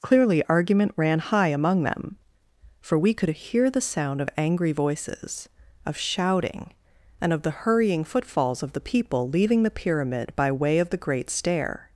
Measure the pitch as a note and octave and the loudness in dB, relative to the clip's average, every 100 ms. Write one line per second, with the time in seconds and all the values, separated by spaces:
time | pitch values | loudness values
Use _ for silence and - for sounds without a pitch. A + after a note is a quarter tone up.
0 | - C4 B3 D#3+ - E3 F3 G3+ G#3 - | 4 4 6 2 4 2 4 2 2 0
1 | D#3 D#3+ - G#3 F3 C#3+ D#3 F#3+ C#3 - | 2 0 0 0 2 2 2 2 0 -4
2 | - - _ _ _ _ - _ - D#3+ | -10 -14 _ _ _ _ -20 _ -2 2
3 | G3 A3 E3+ D3+ - A#3 C4 C4 - - | 2 2 -2 -4 -2 2 2 0 -2 -4
4 | C#3+ C#3 C#3+ - D#3 F3 E3 D3 D3 D3+ | -2 -2 -4 -2 0 2 0 0 0 -2
5 | - - - - - _ - _ - D3+ | -8 -12 -10 -12 -14 _ -20 _ -10 -6
6 | - - F3+ F#3+ - - - _ _ _ | -4 -2 0 0 -2 -8 -16 _ _ _
7 | - - F3 D#3+ D#3 D3 A3+ A3+ A3 E3 | -20 -4 -2 0 -2 -4 0 2 2 0
8 | D#3+ B3+ - - B2+ B2 C#3 C#3+ - A#3+ | 0 -4 -2 -2 0 -2 -6 -8 -2 -2
9 | A#3 B2+ B2 E3 G#3+ A#3 A3 - F#3 D#3 | 0 -2 0 0 2 4 2 -2 -2 0
10 | C3 B2 A2+ - C#3 C3+ D3 D#3+ F3 F#3 | -2 -4 -4 -2 0 0 2 2 0 -4
11 | - C3 - - F3 E3+ - - - | -4 -4 -4 -4 -2 -2 -4 -8 -14